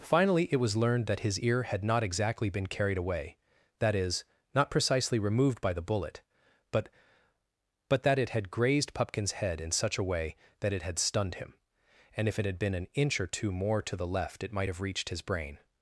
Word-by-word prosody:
Finally 175 +1 +5
it 140 - +5
was 120 -5 +1
learned 120 +1 +3
that 105 -1 -1
his 105 -4 0
ear 120 +1 +2
had 105 -3 -3
not 110 +1 +2
exactly 105 +3 0
been 95 -2 -4
carried 100 -2 0
away, 90 -1 -4 0.4
that 110 -2 +3
is, 90 -2 0 0.3
not 140 +2 +4
precisely 130 -5 +3
removed 115 +4 +2
by 95 - +1
the 85 -1 -5
bullet, 100 +2 -4 0.5
but - - -1 1.0
but 135 - +3
that 135 -1 +5
it 120 -4 +1
had 110 -5 -3
grazed 135 +4 +2
Pupkin's 110 -5 -1
head 90 -6 -3
in 80 +1 -8
such 100 +5 +2
a 105 - 0
way 85 -4 -3 0.2
that 105 -1 0
it 95 - -3
had 85 -1 -6
stunned 95 0 +2
him, - - -11 0.6
and 110 0 0
if 100 - -2
it 110 - 0
had 95 -2 -3
been 100 -1 0
an 90 +1 -5
inch 145 -1 +2
or - - -1
two 110 - -3
more 100 +3 0
to - - -5
the 90 -1 -4
left 95 +1 -4
it 95 - -7
might 95 -1 -1
have 95 -1 -6
reached 95 -1 -2
his 90 -3 -5
brain. 80 -7 -5
105 Hz, 215 wpm, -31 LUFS, 95-120 Hz, 1.0 s, Finally